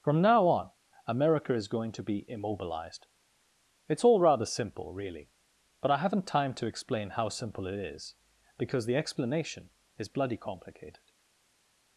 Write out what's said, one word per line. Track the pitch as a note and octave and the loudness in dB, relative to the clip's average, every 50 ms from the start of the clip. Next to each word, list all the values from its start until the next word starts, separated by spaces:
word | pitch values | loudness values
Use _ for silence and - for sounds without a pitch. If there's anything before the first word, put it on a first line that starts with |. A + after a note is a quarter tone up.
| _ | _
From | D3+ D3 D#3+ | 4 4 6
now | F3+ G#3+ A#3 A3+ F#3 | 6 6 6 6 6
on, | F3 C#3+ G2+ F2+ F#2 _ _ _ _ _ - _ | 6 4 2 0 -6 _ _ _ _ _ -12 _
America | - A#2 B2 D3 D#3+ D#3+ C#3+ - - B2+ | -4 0 2 4 4 4 2 2 0 0
is | A2+ G2+ | 0 0
going | G#2 A#2+ A2+ A2+ A2+ | -2 -2 -2 -2 -4
to | G#2+ - | -6 -8
be | F#2+ - G#2 G2+ - | -4 -2 -4 -4 -4
immobilized. | - B2 A2 G2+ G#2+ G#2+ F#2 G2 E2+ D#2+ D#2+ E2 E2 - - - _ _ _ _ _ _ _ _ _ _ _ _ _ _ _ _ | -8 -8 -6 -4 -4 -4 -4 -4 -6 -6 -6 -8 -10 -14 -18 -20 _ _ _ _ _ _ _ _ _ _ _ _ _ _ _ _
It's | - D#3 - - | -6 -4 4 6
all | A#3+ A#3 F#3 | 6 6 8
rather | F3+ D#3+ C#3+ A#2 A2 | 8 6 6 4 0
simple, | - - - A#2+ F#2+ - - D#2+ D#2+ F2+ | -4 -2 -4 -4 -6 -6 -10 -10 -10 -8
really, | F#2+ G2+ F#2+ E2+ D2+ D2 _ _ _ _ _ _ _ _ _ _ _ | -8 -8 -8 -10 -12 -14 _ _ _ _ _ _ _ _ _ _ _
but | - C3+ | 0 0
I | C#3+ | 2
haven't | C3+ E3 G3 - G3 F3+ | 2 2 0 0 0 -2
time | - - D3 C#3 C3+ B2 | 0 0 0 0 0 -2
to | - B2 | -4 -4
explain | A2 - - - - B2+ A2 G#2 F#2+ | -6 -6 -8 -4 -4 -4 -2 -2 -4
how | - A#2+ A2+ G#2 | -4 -2 -2 -2
simple | - - - G#2 - - G2 | -4 -6 -8 -8 -8 -6 -6
it | F2+ G2 | -4 -4
is | G2+ F#2+ D#2+ D2 D#2 - - - _ _ _ _ _ _ _ _ | -4 -6 -8 -8 -12 -14 -18 -18 _ _ _ _ _ _ _ _
because | - C3 - - C3 A2 | -6 -4 -2 -2 -2 0
the | A2+ B2 | 0 0
explanation | C#3+ D#3 - - - C#3 A#2 C#3+ E3 D#3 - - - F2 - _ _ _ _ _ - | 0 -2 -4 -4 -4 -2 0 0 -2 -4 -6 -10 -14 -16 -20 _ _ _ _ _ -12
is | A2 G#2 | -12 -6
bloody | _ C#3 C3+ C3 A2+ | _ -4 -2 -2 -4
complicated." | G2+ - A2 F#2+ E2+ - E2+ - - D2+ D#2 - _ _ _ _ _ _ _ _ _ _ _ _ _ _ _ _ _ _ _ _ | -6 -6 -10 -10 -10 -14 -18 -18 -16 -18 -18 -18 _ _ _ _ _ _ _ _ _ _ _ _ _ _ _ _ _ _ _ _